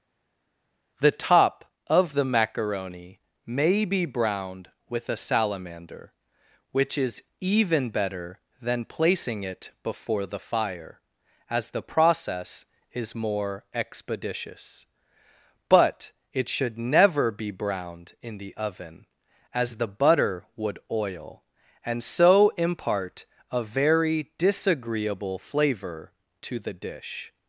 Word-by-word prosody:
The - - +6
top - - +3 0.2
of 180 -5 +3
the 140 -1 +1
macaroni 100 -6 -3 0.3
may 160 - +1
be 190 -2 0
browned 100 - -4 0.2
with 120 0 -6
a - - -2
salamander, 90 -6 -1 0.6
which 135 +2 0
is 130 -6 +1 0.2
even 185 - +1
better 95 -2 -5 0.2
than 120 0 -3
placing 160 - +2
it 95 -1 -6
before 105 -3 -4
the 100 +1 -8
fire, 100 -8 -5 0.5
as - - 0
the - - -6
process 160 - +2 0.3
is 115 -2 0
more 105 -3 -4
expeditious; - - -4 0.8
but - - +4 0.2
it 130 -2 -2
should 120 -4 0
never 145 - +4
be 105 0 -7
browned 90 -4 -7
in 115 -3 -11
the 100 -1 -13
oven, 90 -6 -9 0.5
as 125 -2 +1
the 120 -3 -2
butter 100 - +2
would 110 -2 -5
oil, 100 -5 -6 0.4
and 120 0 0
so 190 +4 +8
impart 170 - -3 0.3
a 125 -2 -2
very 155 +6 +1
disagreeable 115 - +3
flavour 110 - -3 0.3
to - - -5
the - - -7
dish. - - -10
115 Hz, 110 wpm, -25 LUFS, 100-145 Hz, 0.8 s, so